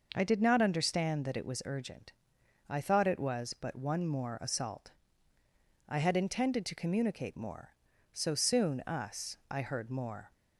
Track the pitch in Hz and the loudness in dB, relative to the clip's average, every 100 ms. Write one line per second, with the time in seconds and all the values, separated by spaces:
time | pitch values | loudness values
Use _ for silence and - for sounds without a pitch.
0 | _ - 190 220 226 247 214 165 160 175 | _ -2 2 4 6 6 4 2 0 0
1 | 160 151 135 123 - 127 - 139 127 - | 0 0 0 -2 -4 -6 -4 -6 -8 -14
2 | - _ _ _ _ _ - 143 139 202 | -18 _ _ _ _ _ -6 -4 4 4
3 | 196 - 135 120 120 - - 127 139 165 | 4 2 0 -2 -4 -6 -6 -4 -2 0
4 | 175 139 120 117 117 - 120 95 - _ | 0 0 -2 -4 -4 -2 -4 -6 -14 _
5 | _ _ _ _ _ _ _ _ - 147 | _ _ _ _ _ _ _ _ -4 2
6 | 165 180 190 - 262 254 180 170 170 196 | 4 4 0 0 2 0 -4 -4 0 2
7 | 233 - 110 - 107 80 - _ _ _ | 0 -2 -8 -6 -8 -8 -14 _ _ _
8 | _ - 165 147 - 247 185 131 - 156 | _ -4 -2 2 4 4 4 0 -2 -4
9 | 104 - - - _ 139 127 131 113 131 | -4 -8 -10 -12 _ -6 -2 -4 -4 -4
10 | 120 104 107 _ _ | -4 -8 -14 _ _